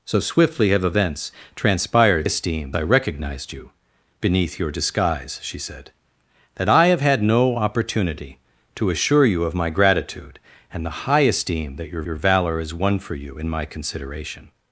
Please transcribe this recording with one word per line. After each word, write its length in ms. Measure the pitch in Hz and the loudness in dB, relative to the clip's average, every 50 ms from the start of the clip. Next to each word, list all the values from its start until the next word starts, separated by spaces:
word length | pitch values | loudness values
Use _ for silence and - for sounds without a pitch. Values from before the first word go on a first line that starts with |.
| _ | _
"So 140 | - - 101 | 0 -2 -2
swiftly 500 | 92 - - 170 165 147 - - 110 98 | -2 2 4 4 4 4 4 0 2 2
have 140 | 98 98 92 | 4 2 2
events 480 | 90 85 104 98 85 71 - - - - - - - _ | 2 2 2 0 0 -2 -6 -12 -14 -14 -18 -20 -18 _
transpired 720 | - - 110 98 87 - - - 117 117 107 90 78 | 0 2 2 2 2 -2 2 4 6 6 6 4 2
esteem 500 | 76 78 - - - 90 80 80 73 67 73 | 0 -2 -4 -2 -4 -4 -4 -4 -6 -4 -4
I 80 | 85 | -4
recognized 680 | 78 85 117 135 - 107 82 71 76 71 69 69 - - | 0 2 2 2 2 -2 -6 -4 -6 -6 -6 -8 -10 -14
you 200 | - 69 - - _ _ _ _ _ _ _ _ _ _ | -14 -16 -16 -18 _ _ _ _ _ _ _ _ _ _
beneath 360 | - 101 90 92 90 80 - | 0 2 2 2 0 -2 -2
your 140 | - 87 78 | -4 -6 -4
disguise," 680 | 73 85 80 - - 107 95 85 80 71 67 71 - - - | -4 -4 -6 -4 -2 0 0 0 0 -2 -6 -12 -14 -12 -12
she 160 | - - 80 | -12 -10 -10
said, 320 | - - - 67 65 - _ _ _ _ _ _ _ _ _ _ _ _ _ | -10 -12 -12 -16 -18 -20 _ _ _ _ _ _ _ _ _ _ _ _ _
"that 120 | - 95 | -2 2
I 200 | 98 120 151 170 | 4 4 6 6
have 140 | 180 180 143 | 4 4 2
had 200 | 139 147 139 113 | 2 2 2 2
no 340 | 104 107 110 120 127 127 120 | 2 4 4 4 4 2 2
opportunity 840 | 117 107 104 - 120 107 - - 110 98 85 78 80 73 67 - _ _ _ _ _ _ _ _ | 0 -2 0 0 -2 -4 -2 -2 0 0 0 -2 -6 -10 -14 -14 _ _ _ _ _ _ _ _
to 160 | - 110 95 | -2 0 0
assure 360 | 87 - - - 147 147 143 | 0 0 0 2 4 6 6
you 180 | 117 92 82 85 | 6 4 2 0
of 100 | 82 80 | 0 0
my 160 | 90 85 82 | 0 -2 0
gratitude 720 | 78 92 98 98 92 85 73 - - 82 80 - - - _ - - - _ _ - | 2 4 4 4 4 4 0 -4 -14 -16 -16 -18 -20 -20 _ -20 -20 -20 _ _ -8
and 100 | 90 80 | -6 -6
the 220 | 82 - - - | -6 -6 -8 -2
high 200 | 127 139 151 147 | 0 2 4 4
esteem 500 | 120 98 - - - 87 80 78 69 67 | 2 2 0 -2 -2 -4 -4 -4 -6 -8
that 160 | 73 82 78 | -10 -10 -8
your 120 | 85 82 78 | -6 -6 -4
your 120 | 85 80 | -4 -6
valor 440 | 76 78 95 95 95 90 85 82 80 | 0 2 4 4 4 2 2 -2 -2
has 140 | 82 78 82 | -4 -6 -4
won 260 | 82 92 101 101 95 | -2 0 0 0 0
for 160 | - - 85 | -2 -6 -8
you 240 | 71 69 69 - 78 | -8 -8 -10 -8 -6
in 100 | 80 80 | -4 -4
my 160 | 80 78 78 | -2 -4 -6
consideration. 840 | - - 78 73 - - 78 69 67 71 78 76 - - - 76 78 _ _ _ _ | -6 -8 -10 -10 -8 -8 -8 -8 -8 -10 -10 -10 -12 -12 -14 -18 -20 _ _ _ _